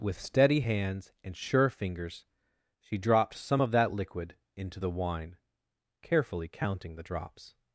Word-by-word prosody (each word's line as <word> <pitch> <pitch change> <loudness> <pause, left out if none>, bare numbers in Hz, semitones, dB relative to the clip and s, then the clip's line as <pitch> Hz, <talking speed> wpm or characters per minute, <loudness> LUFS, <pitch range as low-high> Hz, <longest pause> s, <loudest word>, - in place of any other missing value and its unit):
With 100 -4 -4
steady 140 +3 +5
hands 100 -6 -2
and 95 - -10
sure 135 0 +4
fingers, 90 -6 -7 0.6
she - - -6
dropped 110 +1 +4
some 140 0 +1
of 135 -4 +3
that 115 -2 +5
liquid 90 -3 -7 0.2
into 95 -1 -9
the 95 -1 -2
wine, 85 -1 -5 0.6
carefully 115 - 0
counting 90 -5 -5
the 80 - -12
drops. - - -10
95 Hz, 145 wpm, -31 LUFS, 90-115 Hz, 0.6 s, steady